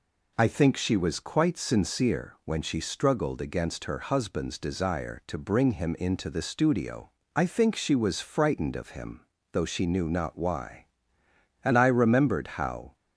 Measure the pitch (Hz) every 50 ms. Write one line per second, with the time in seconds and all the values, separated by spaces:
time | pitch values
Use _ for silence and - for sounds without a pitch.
0 | _ _ _ _ _ _ _ - 117 107 - - 147 135 131 - - - 120 95
1 | 85 85 78 - _ - - 151 165 180 170 - - - 127 107 85 - - -
2 | 131 120 87 62 64 - - _ _ - 80 80 76 - - 82 - - - _
3 | - 139 135 101 87 69 65 65 73 73 76 90 85 85 - - - - 73 65
4 | - - 135 139 113 85 - 78 67 64 - - - 76 69 - 92 95 87 69
5 | 64 58 58 - _ - - 80 71 - 98 120 139 131 101 76 85 82 82 -
6 | 90 90 92 - - 87 71 82 - - - - 156 156 135 92 65 60 58 57
7 | - _ _ _ _ _ _ 147 175 175 - - 226 226 - - - - 147 123
8 | 110 98 85 - - - - - 151 156 143 - 82 69 60 60 60 - - 69
9 | 60 58 57 - _ _ _ _ _ _ - 98 82 82 - - 98 85 87 95
10 | 87 78 82 87 82 - _ - 80 90 85 69 60 52 - - _ _ _ _
11 | _ _ _ _ _ _ _ _ _ _ _ _ _ 135 127 120 123 131 127 120
12 | 120 113 120 131 147 127 101 73 67 - - - 73 62 60 58 62 64 _ _
13 | _ _ _